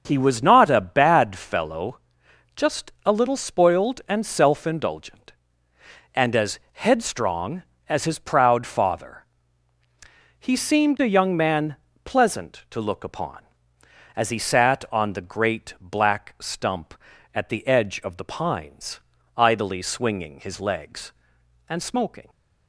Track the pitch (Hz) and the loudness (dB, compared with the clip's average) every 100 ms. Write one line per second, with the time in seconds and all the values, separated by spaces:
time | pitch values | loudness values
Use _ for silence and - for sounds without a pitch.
0 | - 143 135 120 147 247 202 120 92 - | -2 0 2 2 6 6 6 2 2 4
1 | 147 170 113 92 - 92 78 80 98 - | 6 6 2 -4 -6 -4 -4 -6 -8 -10
2 | _ _ _ _ _ - 294 - - _ | _ _ _ _ _ -4 -4 -4 -14 _
3 | - 208 247 269 - - 175 175 220 254 | -2 0 0 -2 -4 2 4 4 -2 -6
4 | - 208 214 - 143 147 165 160 92 78 | -4 -4 -4 2 4 4 -4 -4 -6 -6
5 | - _ - _ _ _ _ _ - - | -16 _ -20 _ _ _ _ _ -20 -20
6 | _ - 123 113 104 - _ - 208 240 | _ 0 2 2 -2 -6 _ -4 0 0
7 | - - 104 85 92 180 - _ _ 151 | 0 -4 -2 -2 -6 -8 -14 _ _ -2
8 | 165 156 - 147 127 120 120 - 95 85 | -2 -6 0 4 4 4 0 0 0 0
9 | 65 - _ _ _ _ _ _ _ _ | -12 -20 _ _ _ _ _ _ _ _
10 | - _ _ _ - 254 - 302 294 285 | -20 _ _ _ -4 -4 2 2 2 2
11 | 247 190 190 170 160 151 151 143 _ _ | 2 2 2 2 2 0 -2 -8 _ _
12 | - 262 226 - 87 - _ 120 107 92 | -2 2 2 0 -12 -18 _ -6 -4 -4
13 | 92 - 76 - _ _ _ _ _ _ | -8 -10 -10 -12 _ _ _ _ _ _
14 | _ - 113 117 - 131 123 135 - 110 | _ -6 -6 -4 0 4 4 2 -4 -2
15 | 104 98 92 104 113 113 - - 90 104 | -2 -4 -10 -2 -2 -2 -10 -20 -10 0
16 | 104 101 - _ - - 110 92 78 - | 0 0 -8 _ -14 -6 -6 -6 -10 -20
17 | _ - _ 107 - 110 - 131 104 - | _ -20 _ -8 -6 -6 0 0 0 -8
18 | 98 90 - - 170 107 73 _ - - | -12 -12 -14 -6 -4 -4 -8 _ -16 -16
19 | _ _ _ - 117 113 101 95 - - | _ _ _ 2 2 2 -4 -6 -8 -4
20 | 120 98 80 69 98 - 98 87 - - | -4 -4 -10 -12 -14 -6 -6 -6 -10 -18
21 | - _ _ _ _ _ _ 170 - 247 | -20 _ _ _ _ _ _ -10 -6 -4
22 | 214 - - _ _ _ | -6 -8 -20 _ _ _